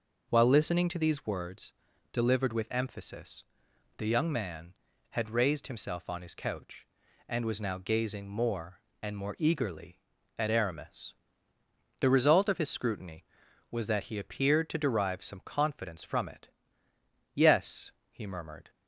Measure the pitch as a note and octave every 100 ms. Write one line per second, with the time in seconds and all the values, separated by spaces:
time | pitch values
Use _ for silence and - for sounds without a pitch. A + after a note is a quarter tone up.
0 | _ _ _ A#2 A#2+ C#3+ D#3 F3 F3 E3
1 | D#3+ D3 - F#2+ F2 F#2+ - _ _ _
2 | _ - A#2+ B2+ C3 A2+ G#2+ B2 C3 -
3 | - - F2 - _ _ _ _ _ -
4 | G#2+ A#2 E3 C3 F#2+ D#2+ E2+ - _ _
5 | _ - A2 A#2 C3 D3 - A#2 - F2
6 | - F2 F2 - A#2+ D#2+ - - _ _
7 | _ _ - A#2+ A2+ G#2 G2+ F#2 F#2 A2+
8 | A2+ G2+ G2 G#2 A#2+ F#2 E2+ - _ _
9 | G#2 G#2 G2+ - D#3 E3 A2 D#2+ F2 -
10 | _ _ _ - A2 A2+ G2+ D#2+ D2+ -
11 | - _ _ _ _ _ _ _ _ _
12 | C3 C3 C3 E3+ G3+ F#3 D3+ - - E2+
13 | F2 D#2+ _ _ _ _ _ A#2 G#2+ G#2+
14 | - G#2 - - C3+ D#3 D#3+ D#3 C#3+ A2
15 | F#2+ F#2 - F#2+ - - D3+ - F2+ E2
16 | - C3 F#2 - - _ _ _ _ _
17 | _ _ _ - D#3 A2+ - - - _
18 | _ - G#2+ F#2 D#2+ D2+ - _